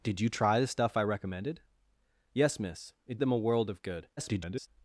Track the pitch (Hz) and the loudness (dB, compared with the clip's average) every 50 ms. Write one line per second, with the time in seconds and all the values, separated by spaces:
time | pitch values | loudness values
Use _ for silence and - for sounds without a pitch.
0 | _ 113 101 90 110 117 - - 110 104 107 117 135 127 - - 120 113 - 110 | _ -2 0 2 0 0 2 2 4 4 4 4 2 0 2 0 0 2 2 0
1 | 107 104 104 98 - 92 92 90 104 139 165 - - _ _ _ _ _ _ _ | 0 2 0 -2 -4 -6 -6 -6 -6 -8 -8 -10 -14 _ _ _ _ _ _ _
2 | _ _ _ _ _ _ _ 123 147 147 - - 107 90 78 - - - _ _ | _ _ _ _ _ _ _ 2 2 2 2 -2 -6 -6 -6 -10 -14 -18 _ _
3 | _ - 123 110 139 131 123 117 107 113 117 117 113 101 95 - - 95 87 82 | _ -10 -4 0 2 2 2 2 2 2 4 2 2 0 -4 -8 -8 -8 -8 -8
4 | - _ _ - - - 113 95 85 85 98 135 - _ _ - | -10 _ _ -12 -4 -2 -2 -2 -2 -4 -8 -8 -10 _ _ -20